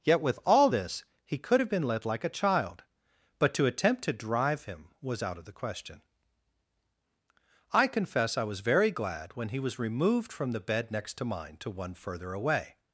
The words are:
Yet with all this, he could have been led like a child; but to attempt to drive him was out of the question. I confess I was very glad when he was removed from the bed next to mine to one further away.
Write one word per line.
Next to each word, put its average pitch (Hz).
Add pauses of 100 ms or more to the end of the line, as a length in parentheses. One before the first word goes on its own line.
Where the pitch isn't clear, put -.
Yet 156
with 135
all 262
this, 104 (200)
he 147
could 247
have 254
been 185
led 113
like 113
a 165
child; 185 (560)
but 143
to 139
attempt -
to 147
drive 117
him 80
was 123
out 90
of 82
the 98
question. - (1700)
I 240
confess 165
I 117
was 101
very 160
glad 87
when 117
he 127
was 131
removed 156
from 131
the 110
bed 110
next 107
to 127
mine 80
to 117
one 92
further 90
away. 113 (160)